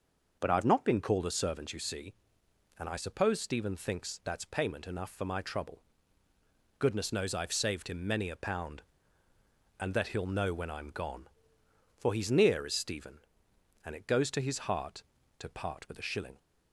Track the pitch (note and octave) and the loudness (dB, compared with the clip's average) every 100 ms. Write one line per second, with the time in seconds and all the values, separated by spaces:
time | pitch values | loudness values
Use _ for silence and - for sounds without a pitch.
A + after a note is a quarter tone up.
0 | _ _ _ _ F2+ F2+ A2 A#3 - A#2 | _ _ _ _ 4 4 6 6 6 2
1 | - G2 F2 - F2+ D2+ D2 D#2+ - D2+ | 4 2 2 0 0 -2 -8 -8 -6 -8
2 | D#2+ _ _ _ _ _ _ - E2 E2+ | -10 _ _ _ _ _ _ -10 -6 -4
3 | G2 - F#3+ F#3 - A#2+ G#2 F#2 - F2+ | -6 2 2 2 -2 -2 -2 -4 -4 -4
4 | - - - E2+ - - C3 D2 F2+ F2+ | -6 -8 -8 -8 -4 -2 -2 -2 -8 -6
5 | F#2 - F#2 F#2 - G2+ D#2+ - _ _ | -8 -6 -2 -2 -2 -6 -6 -12 _ _
6 | _ _ _ _ _ _ _ _ C3+ G#2 | _ _ _ _ _ _ _ _ 2 2
7 | - G#2 F#2+ F#2 E2+ - A2 F#2 - F2 | -2 0 0 -2 -2 0 0 0 -4 -4
8 | F#2 A2 F#2 D#2+ - F2+ D#2+ D2 - _ | 0 0 0 -4 -4 -2 -4 -10 -18 _
9 | _ _ _ _ _ _ _ - F#2+ G#2 | _ _ _ _ _ _ _ -6 0 0
10 | G#2 G#2+ F#2 G2 G2 E2+ E2+ D2+ D2 - | 0 -2 0 0 0 0 -4 -6 -8 -6
11 | E2 B1+ - _ _ _ _ _ _ _ | -6 -8 -16 _ _ _ _ _ _ _
12 | A#2 G#2+ G2+ C#3 G#3 E2 C#2+ - - D#2 | 0 0 4 8 8 6 -2 -4 -4 -8
13 | C2+ C#2 _ _ _ _ _ _ D#2+ D#2 | -10 -18 _ _ _ _ _ _ -10 -10
14 | - B2 C#3+ - C3+ C3 - F2 C2+ - | 2 4 4 0 -2 -4 0 0 -2 -12
15 | _ _ _ _ - - F2+ C#2+ - - | _ _ _ _ -12 -6 -6 -6 -12 -10
16 | - - C2+ C2 _ _ _ | -6 -6 -8 -16 _ _ _